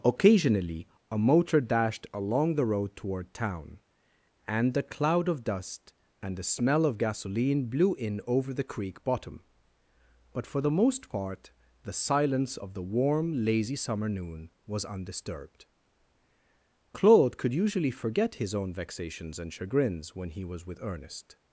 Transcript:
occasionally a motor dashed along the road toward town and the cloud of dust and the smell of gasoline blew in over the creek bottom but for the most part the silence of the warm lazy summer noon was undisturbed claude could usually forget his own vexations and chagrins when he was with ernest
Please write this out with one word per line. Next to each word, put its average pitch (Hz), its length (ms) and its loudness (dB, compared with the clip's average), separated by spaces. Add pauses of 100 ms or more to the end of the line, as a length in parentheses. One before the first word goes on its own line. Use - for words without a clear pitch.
occasionally 117 840 6 (240)
a 110 60 -2
motor 147 440 6
dashed 113 520 0
along 120 420 0
the 143 100 2
road 101 300 0
toward 95 380 -6
town 85 460 -6 (680)
and 117 260 0
the 143 100 0
cloud 165 460 0
of 147 140 -2
dust - 500 -6 (300)
and 95 140 -4
the 90 60 -6
smell 139 420 2
of 127 120 0
gasoline 117 680 0
blew 151 300 2
in 104 300 -4
over 131 280 0
the 113 100 -2
creek - 400 -6
bottom - 400 -4 (920)
but 127 140 -6
for 139 140 -2
the 147 100 2
most 226 380 2
part 95 420 -6 (320)
the 104 100 -8
silence 135 640 0
of 98 200 -10
the 95 80 -6
warm 139 600 0
lazy 110 300 2
summer 107 340 -2
noon 85 420 -6 (160)
was 104 180 -4
undisturbed 90 800 -10 (1300)
claude 190 440 6
could 123 160 0
usually 175 380 0
forget 151 440 -2
his 101 200 -4
own 95 180 -2
vexations 85 680 -8
and 82 140 -10
chagrins 98 640 -2
when 90 160 -8
he 92 140 -8
was 85 200 -8
with 87 160 -12
ernest - 560 -10 (160)